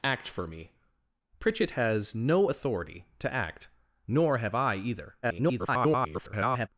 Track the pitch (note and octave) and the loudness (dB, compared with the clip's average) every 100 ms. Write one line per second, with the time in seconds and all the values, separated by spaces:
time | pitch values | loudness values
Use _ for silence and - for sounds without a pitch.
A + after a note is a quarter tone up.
0 | C#3 B2+ - - E2+ D#2+ D#2+ _ _ _ | 0 -2 -4 -8 -8 -10 -14 _ _ _
1 | _ _ _ _ A3+ A3 - - A#2 A2 | _ _ _ _ 0 2 0 2 2 2
2 | G#2 A2+ B2 F3 G3 - C#3 G2 E2 E2+ | 0 -2 2 4 4 2 -2 -2 -4 -12
3 | - _ C3 B2+ E2 - - _ _ _ | -20 _ -4 -2 -4 -8 -20 _ _ _
4 | - C3 E3 B2+ G#2+ A2+ C3+ G2 A2+ G#2 | -2 2 4 2 0 0 0 0 -2 -6
5 | - - A#2+ A2 - B2 - B2 B2 C3 | -8 -4 -4 0 0 0 0 2 4 2
6 | B2 D#2+ - G#2 B2 B2+ A2+ | 0 -4 -6 -2 0 0 -2